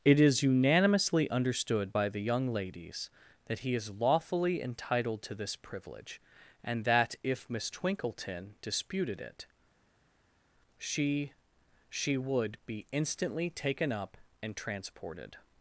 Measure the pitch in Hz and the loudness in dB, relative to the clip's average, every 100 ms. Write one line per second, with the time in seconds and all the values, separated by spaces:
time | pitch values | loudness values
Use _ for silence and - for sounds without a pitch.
0 | 143 143 151 131 139 131 135 165 202 202 | 8 8 8 6 4 6 6 6 6 4
1 | - 165 156 123 127 123 - 110 98 107 | 2 0 2 0 0 0 0 0 0 0
2 | 104 104 104 123 131 110 92 90 82 - | 0 0 0 0 0 -2 -4 -10 -12 -12
3 | - _ - _ - 113 131 120 107 101 | -12 _ -20 _ -8 -6 -2 -2 -4 0
4 | 120 160 - 175 175 180 127 120 - 123 | 4 4 2 -2 0 0 -4 -8 -2 0
5 | 117 107 - 104 101 - - 98 - 57 | 0 -4 -8 -8 -8 -8 -10 -12 -10 -14
6 | - - _ - - _ - 117 110 120 | -14 -18 _ -20 -20 _ -6 -2 4 4
7 | 117 - 131 127 - 117 - - 185 202 | 4 -2 -4 -4 -4 -6 -6 -4 -2 -2
8 | 123 - - 87 101 104 - 98 - 190 | -4 -6 -8 -8 -8 -10 -6 -6 -4 -4
9 | 147 95 60 - - _ _ _ _ _ | -2 -4 -10 -14 -20 _ _ _ _ _
10 | _ _ _ _ _ _ _ _ - - | _ _ _ _ _ _ _ _ -6 0
11 | 143 143 143 _ _ _ _ _ _ - | 0 0 -4 _ _ _ _ _ _ -6
12 | - 135 131 131 110 107 - 107 - 143 | 0 0 2 0 0 -6 -10 -10 -4 -2
13 | 156 - 175 127 170 - 143 139 156 107 | -2 -2 -2 -2 -4 -2 -2 0 -2 -2
14 | 95 - - _ 110 104 - 101 98 - | -4 -10 -20 _ -10 -8 -6 -6 -8 -12
15 | 87 82 57 - _ _ | -10 -10 -14 -16 _ _